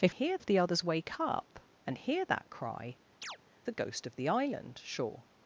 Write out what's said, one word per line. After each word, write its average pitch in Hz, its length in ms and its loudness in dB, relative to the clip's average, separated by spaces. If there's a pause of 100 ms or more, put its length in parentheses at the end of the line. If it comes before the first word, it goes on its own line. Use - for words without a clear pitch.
If 180 140 6
hear 330 280 2
of - 100 -6
the 196 120 6
others 175 240 4
wake 165 380 0
up - 400 -2 (260)
and 131 100 -2
hear 349 280 0
that - 260 0
cry, 120 460 -8 (680)
the 247 80 -2
ghost - 340 -4
of 117 80 -10
the 131 140 0
island, 233 540 0
sure." 117 420 -4 (200)